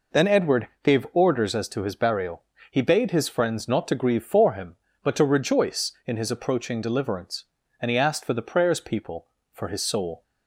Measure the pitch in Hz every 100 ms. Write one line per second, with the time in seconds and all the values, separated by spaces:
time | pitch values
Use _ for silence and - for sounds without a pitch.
0 | _ 143 190 202 170 123 - _ - 139
1 | - 175 180 127 104 110 98 113 101 95
2 | 117 104 90 85 _ _ - 139 120 180
3 | 240 170 139 - 113 110 - 127 - 135
4 | 123 117 - 202 214 98 90 _ _ _
5 | 147 - 143 139 120 277 120 - - _
6 | - 110 110 117 - 127 - 117 113 123
7 | 120 92 90 - _ _ _ _ 120 120
8 | 147 151 - 120 - 180 175 156 - 110
9 | - 85 _ _ _ - 95 101 - 107
10 | 87 80 _ _